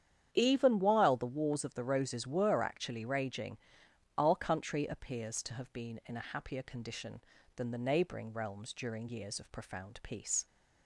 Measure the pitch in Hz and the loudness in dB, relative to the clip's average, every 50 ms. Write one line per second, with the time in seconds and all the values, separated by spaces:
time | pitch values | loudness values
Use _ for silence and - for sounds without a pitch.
0 | _ _ _ _ _ _ _ - 233 254 269 269 - 262 233 202 185 202 220 220 | _ _ _ _ _ _ _ 4 4 4 6 6 6 6 6 6 4 6 6 8
1 | 202 151 131 117 127 123 127 151 156 147 147 139 - 135 _ - 120 127 139 135 | 8 6 6 4 0 -4 -2 0 0 2 0 0 -2 -4 _ -4 -2 0 2 2
2 | 135 127 - 120 110 123 143 180 202 214 180 123 107 - - - - - 120 113 | 2 0 -2 -6 -4 -2 0 2 4 4 4 2 2 0 -2 -6 -6 -6 -4 -6
3 | 110 120 135 139 135 131 - - 107 101 104 - _ - - - - - _ _ | -4 -2 -2 0 -2 -2 -4 -6 -6 -8 -8 -12 _ -20 -20 -20 -20 -20 _ _
4 | _ _ _ - 147 156 175 - - - 165 156 - - - 147 143 - 143 - | _ _ _ 4 6 6 6 4 4 0 0 0 0 -2 -2 -2 -2 -2 -4 -8
5 | - - 131 117 110 110 113 - - - 117 110 123 - _ 120 117 117 113 113 | -6 -6 -6 -6 -4 -4 -6 -6 -6 -6 -6 -8 -8 -8 _ -8 -8 -6 -8 -10
6 | _ - 120 117 - - - 143 - - 143 131 127 - - 120 113 117 - - | _ -8 -8 -8 -6 -6 -8 -8 -6 -4 -6 -6 -6 -6 -10 -8 -8 -6 -8 -8
7 | - 110 104 110 _ - - - - _ _ - 123 117 120 120 123 131 143 165 | -8 -10 -10 -12 _ -20 -20 -20 -20 _ _ -4 -4 -2 -2 -2 0 2 4 4
8 | 180 - - 110 110 113 110 113 113 104 98 101 117 - - - 135 120 113 110 | 2 2 -2 -8 -8 -6 -4 -4 -4 -4 -6 -8 -10 -10 -8 -6 -6 -4 -4 -4
9 | 117 117 120 104 101 101 113 - - - - - - - - 92 95 101 113 - | -6 -6 -8 -8 -6 -6 -8 -8 -10 -10 -12 -12 -10 -8 -10 -10 -10 -10 -14 -14
10 | - - 120 98 - - - - - _ _ _ _ _ _ _ _ | -10 -8 -8 -8 -6 -4 -4 -4 -4 _ _ _ _ _ _ _ _